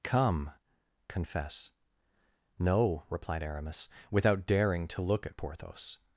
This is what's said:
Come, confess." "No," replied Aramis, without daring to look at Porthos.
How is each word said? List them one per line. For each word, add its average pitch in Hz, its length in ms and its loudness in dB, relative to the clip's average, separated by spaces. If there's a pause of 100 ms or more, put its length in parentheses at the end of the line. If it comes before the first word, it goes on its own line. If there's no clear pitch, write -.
Come, 90 480 2 (560)
confess." - 640 -4 (880)
"No," 92 500 2
replied 82 340 -4
Aramis, 76 460 -6 (220)
without 101 360 4
daring 95 420 2
to - 120 -6
look 98 240 0
at - 120 -10
Porthos. - 640 -10 (180)